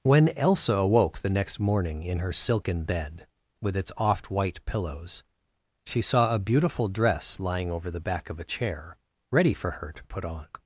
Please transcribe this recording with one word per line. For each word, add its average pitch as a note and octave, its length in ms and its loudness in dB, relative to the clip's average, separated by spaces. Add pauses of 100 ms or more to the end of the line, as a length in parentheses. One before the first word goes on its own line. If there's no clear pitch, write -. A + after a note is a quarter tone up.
When D3+ 260 8
Elsa D#3 440 2
awoke G2 460 4
the G2+ 100 -2
next G2 300 0
morning F#2+ 420 0
in F2 180 -2
her F2+ 140 -4
silken F#2 520 0
bed, E2 420 -6 (340)
with F#2+ 160 -2
its F#2+ 200 -4
oft G#2+ 340 0
white F#2+ 340 -2
pillows, E2+ 560 -6 (640)
she - 160 -2
saw A#2 320 2
a A2+ 60 0
beautiful A#2 480 2
dress G2 520 0
lying F2+ 300 -2
over E2+ 220 -4
the E2+ 80 -6
back F2 320 -4
of D#2+ 80 -8
a E2+ 40 -10
chair, D#2+ 540 -6 (340)
ready D3+ 220 4
for - 180 -4
her D2+ 200 -10
to - 140 -16
put - 200 -8
on. D#2+ 220 -8 (180)